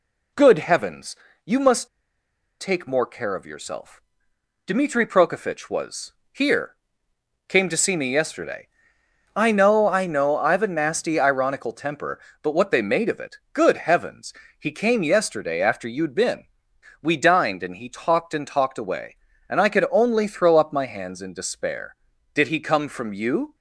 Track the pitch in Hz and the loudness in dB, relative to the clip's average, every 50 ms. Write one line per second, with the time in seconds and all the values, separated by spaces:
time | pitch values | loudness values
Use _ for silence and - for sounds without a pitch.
0 | _ _ _ _ _ _ _ - 285 262 202 151 - - 175 147 107 90 76 69 | _ _ _ _ _ _ _ 6 8 8 8 6 4 0 0 0 0 -6 -10 -12
1 | - - - _ - _ _ _ _ - 220 269 277 262 240 - - _ _ _ | -16 -16 -18 _ -20 _ _ _ _ -4 -2 4 4 4 4 4 -2 _ _ _
2 | _ _ _ _ _ _ _ _ _ _ _ _ - 190 190 180 - 127 131 127 | _ _ _ _ _ _ _ _ _ _ _ _ -6 -4 -4 -4 -4 -2 -2 -2
3 | 117 - - - 120 104 95 85 76 78 76 73 - - 80 58 - - - _ | -2 -2 -4 -8 -6 -6 -6 -6 -10 -12 -16 -16 -12 -12 -12 -12 -12 -18 -20 _
4 | _ _ _ _ _ _ _ _ _ _ _ _ _ - 185 240 294 269 - 240 | _ _ _ _ _ _ _ _ _ _ _ _ _ -4 -2 -2 -2 0 0 -2
5 | 214 - - 196 170 165 151 - - 95 80 - - - 98 80 69 57 - - | -2 2 4 4 4 4 2 -8 -8 -8 -8 -8 -10 -6 -6 -6 -6 -6 -12 -14
6 | - - _ _ _ _ _ - 277 285 180 95 69 - _ _ _ _ _ _ | -14 -16 _ _ _ _ _ -4 0 0 0 0 -2 -8 _ _ _ _ _ _
7 | _ _ _ _ _ _ _ _ _ _ - 190 190 175 165 156 - - 190 160 | _ _ _ _ _ _ _ _ _ _ 0 0 0 2 -2 -2 -2 -2 -2 -4
8 | 135 127 127 - - - - 95 82 69 - - - _ _ _ _ _ _ _ | -4 -2 -2 -2 -2 -2 -8 -12 -10 -10 -12 -14 -16 _ _ _ _ _ _ _
9 | _ _ _ _ _ _ _ 190 220 233 214 202 196 202 214 214 214 196 175 190 | _ _ _ _ _ _ _ 0 0 2 4 4 4 4 4 4 2 2 2 0
10 | 190 175 156 139 139 143 151 120 113 151 175 190 220 208 175 156 151 156 156 - | -2 -2 -2 0 0 0 0 0 2 0 2 2 0 -2 -2 -2 -2 -2 -4 -4
11 | - 170 156 156 131 139 139 131 131 135 139 127 - 120 110 - - 143 147 143 | -4 -2 0 2 2 2 2 2 -2 -2 -4 -6 -8 -10 -10 -6 -8 -8 -8 -6
12 | 85 71 69 _ - - _ _ - 151 147 170 202 196 - 127 104 98 120 170 | -10 -10 -10 _ -14 -20 _ _ -6 0 2 2 2 4 2 0 2 2 0 0
13 | 233 185 - - - - - - _ _ _ 269 330 294 - - - 156 170 160 | 0 -2 -4 -6 -10 -16 -16 -20 _ _ _ 4 4 4 4 2 2 2 2 2
14 | 101 85 - 57 - - - - - - _ _ - 151 147 - 196 220 247 226 | 0 -6 -14 -16 -20 -20 -20 -20 -20 -20 _ _ -10 -10 -8 -4 -2 0 0 0
15 | 170 143 180 214 208 - - 107 85 85 82 85 92 107 - - - 117 117 143 | 2 2 2 2 0 -2 -8 -8 -6 -4 -2 0 0 0 0 -2 -8 -10 -6 -6
16 | 165 151 120 156 240 220 123 - - _ _ _ _ _ _ _ _ - - _ | -6 -4 0 -2 0 0 -2 -6 -12 _ _ _ _ _ _ _ _ -20 -20 _
17 | - 156 170 139 123 165 180 185 151 113 95 90 92 90 90 98 123 123 - - | -2 -2 -2 4 4 4 6 6 2 0 -4 -6 -8 -10 -10 -12 -14 -16 -16 -6
18 | - - 165 165 165 - - 151 143 - - 143 131 131 - - 113 92 87 65 | 0 2 2 2 0 -4 -8 -8 -8 -2 0 0 0 0 -2 -8 -6 -6 -6 -6
19 | 58 57 _ _ _ _ _ _ _ _ 117 160 196 214 202 202 170 - 175 208 | -8 -14 _ _ _ _ _ _ _ _ 0 0 0 2 2 2 0 2 2 2
20 | 240 247 226 220 214 202 - - 180 170 165 156 151 151 - 143 135 120 107 101 | 2 2 0 -2 -2 -4 -2 2 4 6 6 6 4 2 -2 -4 -4 -4 -8 -10
21 | 92 92 92 92 98 95 85 92 92 - - _ - 85 71 55 50 - - _ | -10 -10 -10 -12 -14 -12 -12 -10 -10 -10 -8 _ -6 -6 -6 -6 -12 -16 -18 _
22 | _ _ _ _ _ _ _ 147 147 120 156 147 - - 160 147 147 135 - - | _ _ _ _ _ _ _ -2 0 0 -2 -6 -2 0 0 0 0 -4 -8 -10
23 | 123 107 101 95 110 120 139 226 294 302 _ _ | -10 -8 -8 -4 -2 -2 0 -2 -2 -6 _ _